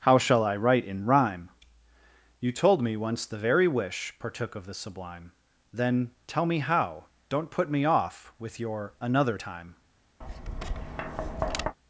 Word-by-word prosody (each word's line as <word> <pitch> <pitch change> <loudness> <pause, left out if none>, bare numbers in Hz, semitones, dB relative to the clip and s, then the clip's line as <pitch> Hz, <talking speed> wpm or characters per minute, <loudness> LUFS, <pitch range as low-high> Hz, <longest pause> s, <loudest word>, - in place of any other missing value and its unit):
How 130 0 +8
shall 120 -3 +5
I 100 -1 +1
write 120 +3 +4
in 95 0 -7
rhyme? 110 -10 +4 0.9
You 125 - -1
told 180 +9 +5
me 115 -2 -1
once 110 +1 -3
'the 110 - -9
very 115 - +5
wish 120 - -3
Partook - - -7
of 105 -4 -11
the 100 - -12
sublime.' 85 -4 -11 0.4
Then 125 +2 0 0.2
tell 165 +2 -1
me 170 0 +1
how! 145 - 0 0.2
Don't 145 +3 -2
put 180 +2 -1
me 145 -1 +1
off 165 - +1
With 115 0 -11
your 110 -3 -6
'another 120 -2 +2
time'!" 85 -3 -12
115 Hz, 145 wpm, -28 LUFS, 100-135 Hz, 0.9 s, How